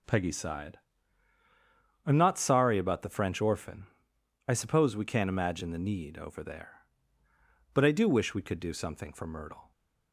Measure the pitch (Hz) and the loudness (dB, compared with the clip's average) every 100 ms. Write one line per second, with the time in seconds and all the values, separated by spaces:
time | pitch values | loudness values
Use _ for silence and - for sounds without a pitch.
0 | - 113 90 - 87 73 73 - _ _ | 0 0 0 -6 -8 -8 -10 -16 _ _
1 | _ _ _ _ _ _ _ _ _ _ | _ _ _ _ _ _ _ _ _ _
2 | - 143 180 - - 127 127 104 92 87 | 2 6 4 2 2 4 6 2 0 -2
3 | - - 98 90 107 104 - 92 95 _ | -4 -2 -2 0 0 0 -4 -16 -20 _
4 | _ _ _ _ - 123 - 160 147 104 | _ _ _ _ -2 -2 2 2 2 0
5 | 107 120 95 92 90 82 87 82 95 98 | -2 0 0 0 -2 -2 -6 -4 -4 -4
6 | 73 78 80 - 76 76 - - _ _ | -8 -10 -12 -10 -12 -12 -14 -20 _ _
7 | _ _ _ _ _ _ _ - 143 151 | _ _ _ _ _ _ _ 4 4 4
8 | 226 123 - 101 - 87 85 80 85 82 | 4 4 2 -4 -6 -6 -4 -6 -8 -8
9 | 78 - 82 80 78 - - _ _ _ | -12 -10 -10 -10 -12 -16 -20 _ _ _
10 | _ | _